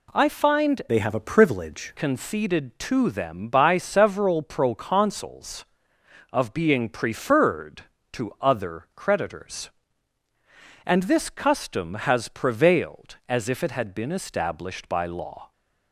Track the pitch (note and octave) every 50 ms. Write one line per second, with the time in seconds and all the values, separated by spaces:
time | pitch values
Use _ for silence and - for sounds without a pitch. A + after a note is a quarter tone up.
0 | _ - - - C4+ D4+ - - - D4 D4 D4 D4+ D4 C#4 - - - A#2 A2
1 | G2+ G#2+ G2 A2 - - - G#3+ A3 E3 A2+ F#2 E2 D#2 D2+ - - - - -
2 | - C#3+ C3 A#2+ - - - G#3+ G#3+ G3+ F3+ D#3+ C#3 A#2+ _ _ - - C4 C4+
3 | B3 F3 G2+ G2+ F2 D#2+ D#2+ F2 G2+ A#2 A#2 C3 C#3+ D#3+ F3+ F3+ - - - G3
4 | G#3+ G#3+ F#3 G3+ G#3 F#3+ F3 D#3+ D3+ _ - - C#3 B2 A2+ - - - F#3+ G3
5 | G#3 G#3 - - - C2 B1+ C2 - - - - - _ _ _ _ _ _ _
6 | _ _ - - _ _ - B2 C3 G#2+ _ D#3 E3 D#3 C#3+ B2 A#2 G#2+ - -
7 | - A#2 G#2+ - - - C#4 D#4 B3+ B2+ F2 D2+ D2+ D#2 - - - _ _ _
8 | _ _ - - A#2 F#2+ - _ - C#3 C3+ G#2 F#2+ F2 E2 E2 - _ _ -
9 | - - G3+ F#3 B2 F2+ F2+ D#2 - - - - - - _ _ _ _ _ _
10 | _ _ _ _ _ _ _ _ _ _ _ - - - - - _ - F3 F#3+
11 | F#3 G3+ D#4 D#4 - - - - - C#4 D4 - - - - G#2+ F2 E2 F#2 G#2
12 | - C#3+ B2+ B2 A2 - _ - - C3 A2+ G#2+ D3+ E3+ F3+ D3 F#2+ D2+ - -
13 | - - - _ _ - B2 B2 G2+ A#2 C3 - F3+ E3+ - C3+ A2+ G2 F#2+ A2
14 | A2 C3+ F3+ F#3+ - - - - E2+ E2+ E2 D#2 F2 F#2 F2+ - - _ F2+ F2
15 | F2 F2 F2 F2 D#2 D2+ - - - _ _ _ _ _ _ _ _ _